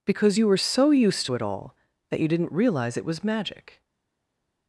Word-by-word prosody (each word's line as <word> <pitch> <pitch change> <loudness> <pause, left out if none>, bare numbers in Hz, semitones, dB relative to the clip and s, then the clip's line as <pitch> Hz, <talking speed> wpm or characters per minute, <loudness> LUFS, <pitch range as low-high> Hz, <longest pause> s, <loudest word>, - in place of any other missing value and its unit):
"Because 205 +1 +2
you 225 -1 +3
were 195 -2 +4
so 265 - +3
used 225 - +3
to 125 - -3
it 120 - -5
all 100 -3 -8 0.4
that - - -4
you 160 - +1
didn't 170 -3 -2
realize 135 - -1
it - - -9
was 165 +5 -6
magic. 220 -1 -6
190 Hz, 190 wpm, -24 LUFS, 140-220 Hz, 0.4 s, were